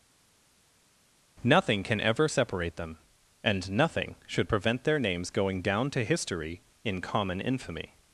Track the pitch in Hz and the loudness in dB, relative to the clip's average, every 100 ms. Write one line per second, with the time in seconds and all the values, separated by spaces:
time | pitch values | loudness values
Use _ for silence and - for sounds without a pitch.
0 | _ _ _ _ _ _ _ _ _ _ | _ _ _ _ _ _ _ _ _ _
1 | _ _ _ - 120 165 - 104 90 107 | _ _ _ -2 4 4 6 0 2 2
2 | 110 113 156 - 120 92 85 - 82 78 | 2 2 2 2 0 0 -2 -4 -10 -10
3 | _ _ _ _ - 95 92 101 160 - | _ _ _ _ 0 0 0 2 2 2
4 | - - - - 101 107 113 127 - 151 | -4 -10 -6 -2 0 2 2 0 0 0
5 | 107 87 90 - 98 95 101 101 139 143 | 0 -2 -2 0 0 0 0 0 0 -2
6 | 110 170 - 87 78 87 _ _ 117 92 | 0 -2 -2 -6 -6 -10 _ _ -4 -4
7 | - 117 95 92 113 131 - 80 - _ | -2 -2 0 -2 -4 -4 -6 -10 -12 _
8 | _ | _